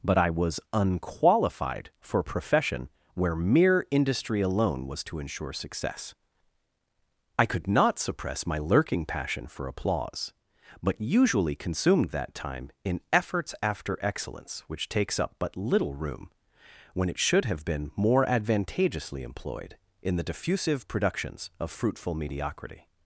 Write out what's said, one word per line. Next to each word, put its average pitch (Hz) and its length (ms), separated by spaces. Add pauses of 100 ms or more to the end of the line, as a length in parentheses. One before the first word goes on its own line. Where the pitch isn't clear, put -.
But 95 140
I 87 120
was 82 300 (140)
unqualified 95 1300
for - 220
a - 120
profession 87 560 (240)
where 87 220
mere 160 560
industry 131 500
alone 92 460
was 69 180
to 80 140
ensure 71 340
success. - 640 (1200)
I 117 80
could 87 220
not 151 320
suppress - 480
my 76 100
lurking 85 480
passion 65 400
for 67 220
applause; 67 680 (480)
but 92 180
usually 110 540
consumed 104 560
that 71 240
time 67 380 (120)
in 90 180 (120)
efforts 175 480
after 104 400
excellence - 640
which - 240
takes - 300
up - 180
but - 180
little 135 380
room, 69 380 (640)
when 90 140
it - 100
should - 260
have 82 180
been 73 320
more 120 320
advantageously 107 960
employed 60 560 (240)
in 92 140
the 85 140
diffusive 156 580
productions - 720
of 82 100
fruitful - 460
mediocrity. 71 720 (180)